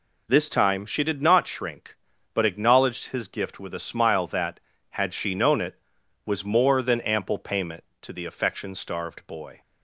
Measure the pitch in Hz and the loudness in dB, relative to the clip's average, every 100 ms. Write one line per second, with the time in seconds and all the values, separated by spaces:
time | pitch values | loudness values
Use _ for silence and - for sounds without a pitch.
0 | _ _ - 135 - 131 101 98 104 - | _ _ 2 4 4 4 4 2 -4 -2
1 | 147 147 151 180 - - 92 76 - - | -2 0 4 4 2 -8 -8 -10 -20 -20
2 | _ _ _ - 107 92 110 127 131 117 | _ _ _ 0 0 2 4 6 4 -2
3 | - 127 107 - 95 - 95 90 - 117 | -8 -8 -6 -6 -6 -6 -10 -8 -6 0
4 | 117 101 90 - 85 - _ _ _ - | 2 2 0 -2 -4 -8 _ _ _ -4
5 | 98 - 104 92 123 135 90 _ _ _ | -4 -2 -4 0 2 2 -2 _ _ _
6 | _ _ - 101 98 113 131 131 123 120 | _ _ -4 -4 0 2 4 2 2 0
7 | 107 107 95 101 - 101 85 85 _ _ | 0 -2 -2 -6 -2 -4 -4 -8 _ _
8 | - 90 85 - 98 - 98 95 - 85 | -12 -8 -10 -2 -2 -2 -10 -10 -6 -6
9 | 85 - - 80 73 67 _ _ | -6 -10 -14 -12 -12 -18 _ _